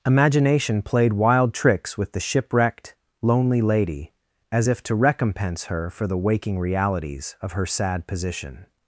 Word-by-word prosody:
Imagination 140 -4 +4
played 120 +2 +2
wild 115 +3 +4
tricks - - +1
with - - -5
the - - -4
shipwrecked, 120 -3 0 0.3
lonely 120 +1 +3
lady, 100 -8 -1 0.4
as 115 +1 +1
if 125 -1 0
to 115 - -3
recompense 105 - 0
her 85 0 -5
for 105 +3 -5
the 95 -1 -3
waking 105 +1 -1
realities 90 -6 -3
of 95 - -7
her 95 +1 -3
sad 90 -2 -3
position. 85 -8 -7
105 Hz, 150 wpm, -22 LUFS, 90-120 Hz, 0.4 s, Imagination